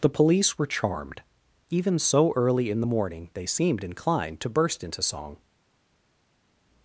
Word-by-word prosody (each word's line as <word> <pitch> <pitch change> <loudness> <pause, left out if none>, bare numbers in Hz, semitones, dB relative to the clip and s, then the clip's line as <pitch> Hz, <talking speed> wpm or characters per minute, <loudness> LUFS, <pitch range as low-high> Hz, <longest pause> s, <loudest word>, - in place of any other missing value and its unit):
The 150 - +5
police 160 +7 +4
were 150 - 0
charmed. 90 - -5 0.5
Even 175 +1 0
so 150 +1 +4
early 125 -2 +1
in 110 +2 -2
the 115 - -1
morning 95 -8 -3
they 90 - -9
seemed 160 - 0
inclined 90 - -3
to 130 - -4
burst 160 +8 0
into 85 -2 -8
song. 75 0 -1
125 Hz, 150 wpm, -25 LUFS, -, 0.5 s, The